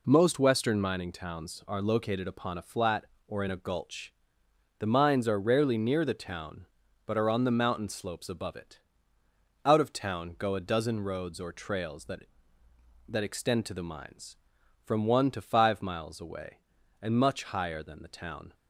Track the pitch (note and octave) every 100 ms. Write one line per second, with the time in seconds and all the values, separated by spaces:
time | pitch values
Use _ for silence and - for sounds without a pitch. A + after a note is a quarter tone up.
0 | - D3 F3 - C3+ C3+ B2 G#2 G2 F#2
1 | F2+ - F2+ E2 E2 - - G2+ G#2 A2+
2 | A2 F#2+ F#2 - F#2+ F2 - A#2+ A2+ G#2+
3 | - _ _ G#2 G2 F#2 - F2 - -
4 | - _ _ _ _ _ _ _ G#2+ B2
5 | D3 C3+ A2+ G#2 G2+ C3 C#3+ A2+ A2+ D3
6 | D3+ - - F2 D#2 F2 - _ _ _
7 | - G#2+ A2 A2+ B2+ A#2 A#2+ A2 G#2 -
8 | F#2 E2+ - E2+ F#2 - - - _ _
9 | _ _ _ _ _ _ C#3 D#3 C3+ -
10 | G2+ F2+ E2+ E2 G2+ G2 F2+ A2+ A2+ A2+
11 | G2 F#2 F2+ E2 F2 - - G2 E2 C#2+
12 | - F#2 - _ _ _ - _ - -
13 | - A2 G2+ - - A#2 G#2+ F#2+ F2 D2+
14 | B1+ - - - _ _ _ _ - A2
15 | G#2+ B2 C#3 A2+ - A#2 A2+ G2+ G2 E2+
16 | D#2 F2+ E2 E2 D#2 - _ _ _ _
17 | G#2+ A#2 C3+ - - G2+ F2+ D#2 D#2 E2
18 | E2 - E2+ D2 F2 _